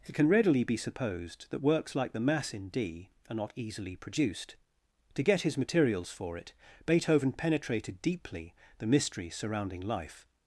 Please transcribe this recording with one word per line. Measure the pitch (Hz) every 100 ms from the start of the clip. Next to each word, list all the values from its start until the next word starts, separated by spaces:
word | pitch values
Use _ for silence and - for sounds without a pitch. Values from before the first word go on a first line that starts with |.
It | -
can | 135 151
readily | 208 202 131
be | 117 113
supposed | - - 123 87 85 - -
that | -
works | 143 156 - 143
like | 127
the | 113
Mass | 123 151 -
in | 107 98
D | 131 98 82 95 _ _
are | 110
not | 107 -
easily | 110 107 92 90
produced. | - 123 131 - - - _ _ _ _ _ -
To |
get | 139 190
his | 165 139
materials | 127 170 135 95 87
for | - 90 85
it | - _ - - -
Beethoven | 165 - 151 131
penetrated | - 165 151 - 113 - 95
deeply | 165 180 - 90 82 _ - _
the | 110
mystery | 143 143 - 87
surrounding | - 107 107 98 90
life. | 95 107 78 - _ _